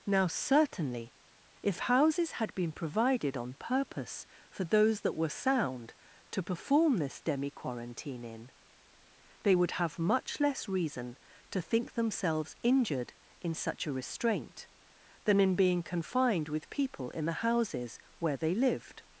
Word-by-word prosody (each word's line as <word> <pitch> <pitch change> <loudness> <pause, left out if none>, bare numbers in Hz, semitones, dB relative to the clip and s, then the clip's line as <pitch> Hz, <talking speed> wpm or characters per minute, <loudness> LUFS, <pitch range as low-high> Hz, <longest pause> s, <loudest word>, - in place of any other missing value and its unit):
Now, 195 -1 +4
certainly, 160 - +1 0.5
if 200 -3 0
houses 310 - +4
had 225 -3 -3
been 175 -4 -1
provided 170 - 0
on 120 +1 -6
purpose 260 - -3 0.2
for 190 - -4
those 215 +4 +4
that - - 0
were 160 0 0
sound 150 - 0 0.4
to 190 - -1
perform 275 - +3
this 145 -5 -3
demi 140 -3 -2
quarantine 120 +1 -8
in, 115 +2 -12 0.9
they 195 -2 +6
would 180 -1 +3
have 170 -2 -2
much 175 - +1
less 290 -4 +1
reason 150 -10 -3 0.3
to 190 - -1
think 230 +6 -1
themselves 180 -9 -1
injured 235 - +2 0.3
in 170 -2 -2
such - - -3
a 150 - -2
restraint 210 - -3 0.6
than 205 -2 +5
in 190 -2 +5
being 180 -2 +3
confined 175 0 0
with 155 +1 -4
people 265 - -3
in 155 - -4
the 165 0 -2
houses 230 - 0 0.2
where 160 -5 0
they 160 +4 0
lived. 255 +4 0
180 Hz, 145 wpm, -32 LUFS, 145-230 Hz, 0.9 s, they